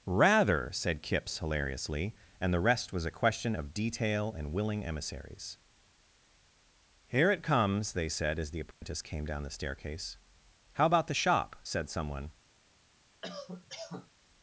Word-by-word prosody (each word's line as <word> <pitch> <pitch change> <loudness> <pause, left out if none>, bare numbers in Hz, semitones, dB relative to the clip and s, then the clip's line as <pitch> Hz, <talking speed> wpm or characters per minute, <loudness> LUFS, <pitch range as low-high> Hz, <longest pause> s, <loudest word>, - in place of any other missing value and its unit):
"Rather!" - - +6
said - - -1
Kipps - - -1
hilariously, 75 - -3 0.2
and 90 -1 +1
the 85 - +3
rest 115 +5 +3
was 90 -3 -3
a 85 - -2
question 115 0 +1
of 75 -6 -7
detail 110 -1 -1
and 75 -2 -7
willing 105 +1 -1
emissaries. 75 -3 -7 1.5
"Here 155 +10 +5
it 205 - +2
comes!" 110 -7 +2
they 85 -3 -2
said 80 -1 -1
as 80 -3 -4
the 80 - -7
apprentice 75 - -8
came 75 -1 -7
down 75 -1 -5
the 70 - -9
staircase. 75 +2 -7 0.6
"How 150 - +5
about 165 -1 +5
the 150 - -2
shop?" - - +3
said - - -3
someone. 75 0 -5
90 Hz, 135 wpm, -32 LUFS, 75-110 Hz, 1.5 s, Rather